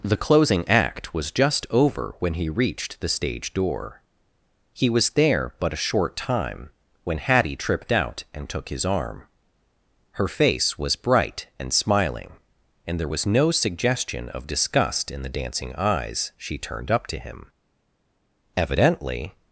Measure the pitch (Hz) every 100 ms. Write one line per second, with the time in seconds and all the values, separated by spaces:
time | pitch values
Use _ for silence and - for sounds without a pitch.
0 | 98 104 - 151 151 92 - 110 73 -
1 | - 80 76 - 139 - - 117 143 -
2 | 55 - 90 80 80 78 120 - - -
3 | 82 - 73 60 - 95 92 60 110 -
4 | _ _ _ _ _ _ _ - 123 117
5 | 113 - 151 92 64 _ 85 - - 107
6 | 85 - - 120 64 50 - _ _ _
7 | - 78 - 127 80 69 - 90 - 117
8 | 62 - - 73 71 90 - 67 90 95
9 | 58 52 - _ _ _ _ _ _ _
10 | _ - 95 - 147 65 - - 71 -
11 | 117 123 67 - - - 65 - - 101
12 | 85 58 50 - _ _ _ _ - 87
13 | 76 78 104 113 160 170 107 85 120 127
14 | - 62 62 64 65 73 - 143 87 -
15 | - 69 65 67 64 - 62 65 101 85
16 | 57 57 - _ - 71 - 57 65 120
17 | - 64 60 - - _ _ _ _ _
18 | _ _ _ _ _ - 76 69 139 180
19 | 69 62 82 _ _